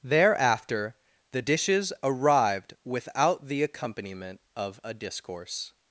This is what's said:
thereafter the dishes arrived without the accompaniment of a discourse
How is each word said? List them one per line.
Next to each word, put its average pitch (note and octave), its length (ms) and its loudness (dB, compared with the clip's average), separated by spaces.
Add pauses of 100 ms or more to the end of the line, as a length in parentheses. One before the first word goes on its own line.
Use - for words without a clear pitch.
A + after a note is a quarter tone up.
thereafter B2 920 2 (360)
the B2+ 100 -2
dishes F#3 540 0 (100)
arrived C3 720 2 (100)
without C#3 600 0
the C#3 160 -2
accompaniment G2 760 -8 (140)
of G2+ 300 -6
a A2+ 80 -8
discourse G#2 800 -10 (180)